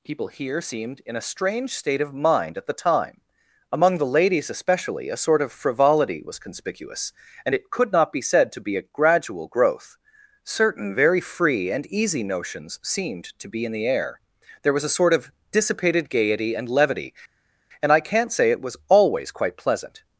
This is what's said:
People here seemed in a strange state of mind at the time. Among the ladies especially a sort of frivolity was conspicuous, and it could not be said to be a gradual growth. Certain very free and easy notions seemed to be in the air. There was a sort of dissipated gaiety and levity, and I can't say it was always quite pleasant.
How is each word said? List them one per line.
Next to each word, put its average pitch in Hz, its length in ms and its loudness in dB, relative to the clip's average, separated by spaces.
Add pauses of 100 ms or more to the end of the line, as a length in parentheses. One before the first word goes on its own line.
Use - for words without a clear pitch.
People 123 240 -8
here 139 340 -6
seemed 120 460 -10
in 117 120 -8
a 110 40 -6
strange 226 540 -4
state 139 260 -2
of 143 120 -2
mind 135 440 0
at 98 100 -10
the 147 60 -4
time. 143 460 0 (540)
Among 175 240 4
the 147 100 0
ladies 160 420 2
especially 98 600 -2
a 110 80 -4
sort 156 240 2
of 131 100 -4
frivolity 139 760 2
was - 140 -12
conspicuous, - 720 -10 (340)
and 135 100 0
it - 180 -4
could 233 220 0
not 165 200 2
be 135 80 -4
said 131 320 2
to 131 80 -14
be 104 160 -4
a 92 80 -4
gradual 147 640 0
growth. - 480 0 (480)
Certain 107 500 -2
very 156 280 2
free 110 500 -2
and 135 140 -4
easy 190 360 -4
notions 90 600 -8
seemed 107 560 -8
to - 100 -16
be 113 160 -6
in 113 80 -6
the 110 160 -4
air. 85 320 -4 (420)
There 143 120 2
was 143 100 0
a 151 60 -4
sort 175 240 4
of 135 180 -2 (180)
dissipated 175 600 0
gaiety 110 440 0
and 117 140 -6
levity, 127 460 0 (680)
and 147 100 4
I 160 80 6
can't 220 320 -2
say 117 180 2
it 120 120 -2
was 127 140 -8 (120)
always 131 420 4
quite - 260 -4
pleasant. - 460 -4 (180)